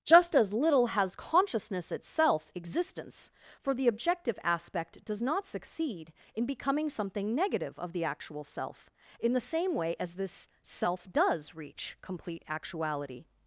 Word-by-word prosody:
Just 345 0 +9
as 215 -7 +6
little 260 +1 +5
has 195 -4 +1
consciousness 225 - +1
itself 310 - +2
existence, 180 - -1 0.3
for 275 0 0
the 260 0 -1
objective 240 - +1
aspect 170 0 -2
does 210 +1 -2
not 315 +11 0
succeed 210 - -3 0.2
in 230 +2 0
becoming 275 +3 -1
something 210 -3 -1
negative 375 +9 -1
of 175 -1 -6
the 175 -2 -2
actual 150 0 -5
self, - - -6 0.3
in 235 - +2
the 255 - +3
same 330 +9 +2
way 165 - -1
as 175 -1 -3
this 195 0 +1
self 180 +1 +1
does 155 -2 +2
reach 150 -3 -8
complete 170 -2 -9
actuality. 155 -5 -4
205 Hz, 145 wpm, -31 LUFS, 170-280 Hz, 0.3 s, Just